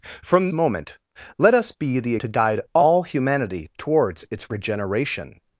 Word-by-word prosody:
From 185 Hz, +1 st, 0 dB
moment 160 Hz, -1 st, -2 dB, 0.4 s
let 210 Hz, +6 st, +6 dB
us 240 Hz, -1 st, +2 dB
be 130 Hz, -4 st, -3 dB
the 120 Hz, -1 st, -2 dB
to 125 Hz, -, -6 dB
guide 110 Hz, -1 st, +1 dB
all 165 Hz, +5 st, +6 dB
humanity 130 Hz, -, -2 dB
towards 145 Hz, -, 0 dB
its -, -, -9 dB
regeneration 105 Hz, -2 st, -4 dB
130 Hz, 140 wpm, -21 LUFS, 110-165 Hz, 0.4 s, let